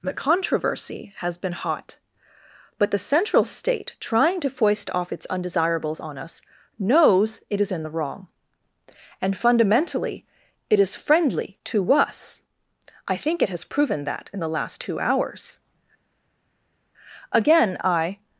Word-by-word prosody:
"The - - -3
controversy 325 - -1
has 175 -1 -4
been 180 0 -5
hot; 175 - -6 0.8
but 205 - +3
the 205 - +1
Central 295 - +3
State 485 -4 0
trying 320 +11 +2
to 285 -4 -1
foist 215 -5 +1
off 180 0 -3
its - - -7
undesirables 165 -3 -1
on 150 -3 -9
us 165 - -5 0.4
knows 220 - +4
it 205 0 -1
is 205 -1 +2
in 165 -3 -4
the 155 - -6
wrong. 160 +4 -6 1.0
And 195 +1 0
fundamentally, 235 - +1 0.4
it 210 - +4
is 200 -1 +4
friendly 300 - +1
to 205 +2 +1
us 295 - +1 0.6
I - - -1
think 330 +3 -2
it - - +3
has 175 -2 -5
proven 275 - -1
that 145 - -6
in - - -5
the 160 -2 -3
last 160 - -2
two - - -5
hours." - - +2 1.7
Again 230 - +4
I 180 +2 0
200 Hz, 140 wpm, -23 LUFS, 175-275 Hz, 1.7 s, knows